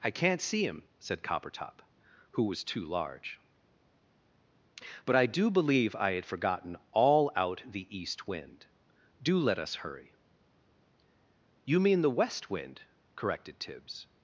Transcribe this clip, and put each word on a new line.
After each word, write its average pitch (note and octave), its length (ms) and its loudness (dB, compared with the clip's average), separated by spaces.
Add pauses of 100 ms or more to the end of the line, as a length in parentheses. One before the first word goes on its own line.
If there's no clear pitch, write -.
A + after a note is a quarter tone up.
"I - 80 0
can't F3+ 300 0
see G#3+ 240 -2
him," D#2+ 220 -8 (120)
said - 240 -6
Coppertop, - 580 -6 (500)
who A#2+ 120 0
was G2 200 -2
too G2+ 220 -8
large. D#2 540 -6 (1600)
"But B2+ 120 4
I B2+ 100 6
do F3+ 240 2
believe C#3+ 440 4
I G2 180 0
had F2+ 140 -4
forgotten F2+ 540 -4 (140)
all C#3+ 440 4
out F#2 300 -2
the G2+ 300 -10
East - 320 -10
Wind. D2 400 -10 (540)
Do F3+ 160 2
let A#2 200 2
us D#2 180 -6
hurry." - 380 -12 (1500)
"You D#3 140 4
mean F#3+ 220 6
the D3+ 80 6
West E3+ 400 0
Wind," C2+ 320 -6 (340)
corrected - 440 -4
Tibbs. - 480 -14 (160)